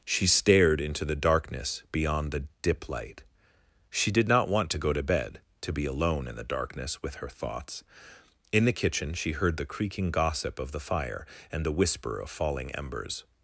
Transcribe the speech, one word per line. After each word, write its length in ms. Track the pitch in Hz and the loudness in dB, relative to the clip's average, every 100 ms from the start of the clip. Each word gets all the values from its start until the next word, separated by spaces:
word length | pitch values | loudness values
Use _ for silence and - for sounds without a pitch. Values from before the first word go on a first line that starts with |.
She 240 | - - 92 | -2 0 4
stared 540 | - - 95 85 76 | 4 8 8 8 4
into 240 | 76 76 | 0 -2
the 100 | 76 | -2
darkness 680 | 73 82 80 - 64 60 - _ | 2 4 4 2 -8 -6 -8 _
beyond 400 | 80 78 76 76 | -2 0 0 -2
the 140 | 71 69 _ | -4 -6 _
dip 280 | 87 76 - | 0 0 -4
light. 340 | 60 57 - - _ _ _ _ _ _ | -8 -8 -16 -20 _ _ _ _ _ _
She 220 | - - | -2 2
did 160 | 104 107 | 2 6
not 220 | 120 90 | 4 4
want 200 | 104 90 | 0 0
to 60 | 82 | 0
go 160 | 80 | 0
to 100 | 71 | 0
bed 380 | 67 82 55 - _ _ | 2 0 0 -12 _ _
to 100 | - | -6
be 140 | 76 | -2
alone 420 | 71 67 85 76 62 | -2 0 0 0 -4
in 80 | |
the 80 | 55 | -8
darkness 580 | 58 67 62 69 65 - | -4 -4 -4 -6 -8 -6
with 120 | 69 | -8
her 140 | - - | -8 -12
thoughts. 560 | - 58 58 - - _ - - - _ _ _ | -8 -6 -6 -10 -14 _ -20 -20 -20 _ _ _
In 120 | 107 | 2
the 80 | 117 | 4
kitchen 420 | - - - 73 | 2 0 0 -4
she 180 | 85 - | -4 -4
heard 240 | 73 90 78 | 0 0 0
the 100 | 73 | -6
creaking 440 | - 104 98 90 | -4 -4 -2 -2
gossip 480 | 80 80 76 67 65 | 2 0 0 -6 -6
of 140 | 65 | -6
the 80 | 69 | -6
fire 460 | - 87 65 50 - - - | -4 -2 -2 -8 -12 -18 -8
and 120 | 80 | -2
the 80 | 78 | 0
whisper 460 | 78 87 - 58 52 | 4 2 2 -6 -6
of 120 | 50 | -8
falling 420 | - 78 69 65 | -2 -2 0 -6
embers. 520 | - 65 60 - - - _ | -8 -6 -8 -8 -10 -12 _